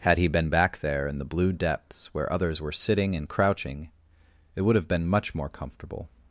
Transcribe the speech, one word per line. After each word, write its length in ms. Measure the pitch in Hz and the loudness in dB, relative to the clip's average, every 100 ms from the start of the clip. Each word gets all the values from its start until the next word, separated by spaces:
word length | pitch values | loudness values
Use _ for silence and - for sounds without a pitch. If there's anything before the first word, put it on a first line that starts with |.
Had 160 | 90 85 | 4 4
he 100 | 87 | 4
been 220 | 82 80 | 2 2
back 300 | 82 92 - | 2 2 0
there 280 | 76 71 71 | -4 -2 -4
in 120 | 71 | -6
the 60 | |
blue 260 | 69 80 92 | -4 0 0
depths 560 | 87 85 73 _ - - | 0 -2 -2 _ -6 -4
where 200 | 80 73 | -4 -4
others 280 | 87 87 80 | -2 -2 -2
were 120 | 78 | -4
sitting 440 | - - 101 98 | -2 2 2 0
and 140 | 85 76 | -2 -4
crouching 600 | - 98 98 67 69 76 _ _ _ _ _ _ | 2 2 2 -6 -10 -14 _ _ _ _ _ _
it 60 | - | 0
would 140 | 98 | 4
have 120 | 110 80 | 2 2
been 200 | 87 85 | 0 2
much 260 | 101 - | 0 0
more 160 | 78 71 | -6 -8
comfortable. 600 | - 67 - - - - _ _ | -8 -10 -10 -12 -12 -12 _ _